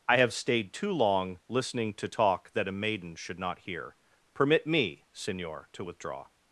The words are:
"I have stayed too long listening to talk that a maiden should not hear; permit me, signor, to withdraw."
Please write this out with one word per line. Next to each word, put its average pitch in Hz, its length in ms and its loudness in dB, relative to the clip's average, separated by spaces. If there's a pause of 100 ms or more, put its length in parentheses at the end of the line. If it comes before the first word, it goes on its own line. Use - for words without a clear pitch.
"I 123 100 8
have 123 160 6
stayed 113 400 0
too 208 180 -4
long 98 560 2
listening 117 480 -2
to - 120 -6
talk 98 480 2
that 101 140 -2
a 95 40 -4
maiden 98 440 -6
should 87 240 -10
not 90 200 -6
hear; 78 360 -10 (380)
permit 147 320 4
me, 135 460 0
signor, 85 600 -8
to 107 100 -10
withdraw." 78 460 -10 (240)